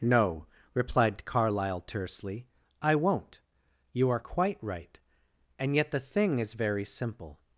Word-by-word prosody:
"No," 105 -9 +4 0.3
replied 115 -4 +2
Carlyle 100 -6 +1
tersely; 100 +4 -6 0.3
"I 155 0 +5
won't." 185 +5 +1 0.5
"You 130 +1 +4
are 120 -1 +2
quite 180 - -1
right. 90 -5 -8 0.6
And 135 +2 0
yet 150 0 +3
the 140 - 0
thing 145 +2 +1
is 110 -1 -1
very 105 -3 -1
simple." 100 -11 -5
115 Hz, 135 wpm, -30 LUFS, 100-135 Hz, 0.6 s, I